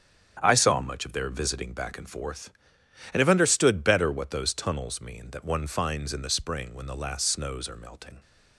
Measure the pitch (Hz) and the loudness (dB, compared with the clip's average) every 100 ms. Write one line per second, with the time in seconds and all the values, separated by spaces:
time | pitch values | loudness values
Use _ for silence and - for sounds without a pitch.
0 | _ _ _ - - 123 - 67 65 62 | _ _ _ 2 6 8 6 4 -2 -8
1 | - 69 65 64 69 64 62 62 62 - | -6 -4 -4 -2 -4 -4 -8 -8 -8 -10
2 | - 62 71 69 - _ _ _ _ - | -12 -8 -8 -10 -16 _ _ _ _ -20
3 | - - 135 185 160 - 143 95 73 101 | -4 2 6 6 6 8 6 6 4 4
4 | 82 71 69 76 64 - - 73 62 - | 4 0 -4 -2 -2 -2 -2 -4 -6 -10
5 | 60 58 62 69 80 80 76 - 82 76 | -10 -14 -12 -10 -4 -2 -2 -2 -2 -2
6 | 71 71 67 - - 78 60 62 65 64 | -4 -6 -2 -4 -2 -6 -6 -10 -10 -6
7 | 71 69 - - 71 64 65 57 58 57 | -6 -2 -2 -2 -4 -6 -10 -12 -16 -18
8 | - 64 _ _ _ | -18 -20 _ _ _